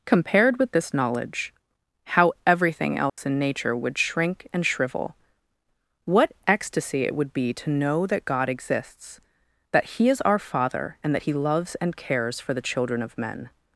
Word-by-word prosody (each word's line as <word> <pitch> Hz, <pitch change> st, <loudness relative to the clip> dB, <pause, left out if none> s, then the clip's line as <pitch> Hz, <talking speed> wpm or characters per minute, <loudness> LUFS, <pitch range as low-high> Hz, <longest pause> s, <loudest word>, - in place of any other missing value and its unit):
Compared 210 Hz, +9 st, +5 dB
with 260 Hz, -2 st, +1 dB
this 165 Hz, +1 st, 0 dB
knowledge, 125 Hz, -3 st, -2 dB, 0.5 s
how 175 Hz, -1 st, +5 dB
everything 175 Hz, -3 st, +3 dB
else 140 Hz, 0 st, -2 dB
in 140 Hz, 0 st, 0 dB
nature 140 Hz, -4 st, -1 dB
would 120 Hz, -, -4 dB
shrink 170 Hz, +2 st, 0 dB
and 175 Hz, -2 st, -2 dB
shrivel! 130 Hz, -4 st, -1 dB, 0.9 s
What -, -, +5 dB, 0.2 s
ecstasy 135 Hz, -2 st, +1 dB
it -, -, -2 dB
would 145 Hz, -2 st, -3 dB
be 125 Hz, -3 st, -1 dB
to 155 Hz, -, -7 dB
know 145 Hz, +5 st, +1 dB
that 205 Hz, 0 st, -2 dB
God 130 Hz, -1 st, 0 dB
exists; 130 Hz, 0 st, -6 dB, 0.5 s
that -, -, +1 dB
he 240 Hz, -, +6 dB
is 270 Hz, -, +3 dB
our 205 Hz, +1 st, +4 dB
father 125 Hz, -8 st, -3 dB
and 150 Hz, -1 st, 0 dB
that 140 Hz, -, -1 dB
he 155 Hz, -, -2 dB
loves 150 Hz, +4 st, -1 dB
and 175 Hz, -1 st, -3 dB
cares 120 Hz, -3 st, -2 dB
for 140 Hz, -, -4 dB
the 125 Hz, -, -4 dB
children 125 Hz, -1 st, -2 dB
of 115 Hz, -, -9 dB
men! -, -, -7 dB
145 Hz, 170 wpm, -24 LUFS, 130-175 Hz, 0.9 s, he